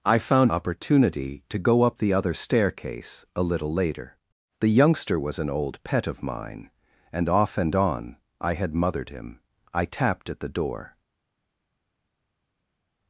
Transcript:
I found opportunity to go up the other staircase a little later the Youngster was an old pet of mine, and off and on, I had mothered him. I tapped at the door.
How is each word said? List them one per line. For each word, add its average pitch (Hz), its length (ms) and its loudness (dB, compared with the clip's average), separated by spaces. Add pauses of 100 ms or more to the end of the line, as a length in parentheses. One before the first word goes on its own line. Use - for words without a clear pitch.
I 110 140 4
found 131 340 4
opportunity 85 1040 0
to 104 80 -4
go 120 240 4
up 120 160 0
the 101 160 0
other 92 200 0
staircase - 920 -2 (100)
a 95 80 -2
little 80 300 -2
later 78 440 -4 (440)
the 110 80 2
Youngster 123 500 4
was 73 220 -4
an 73 100 -2
old 69 320 -4
pet 123 240 -2
of - 160 -6
mine, 55 480 -10 (400)
and 82 180 -2
off 101 280 2
and 82 180 0
on, 67 400 0 (260)
I 85 120 -2
had 82 200 -4
mothered 85 360 -2
him. 58 320 -14 (320)
I 90 120 0
tapped - 440 -2
at 78 100 -8
the 76 80 -8
door. 69 480 -6 (2250)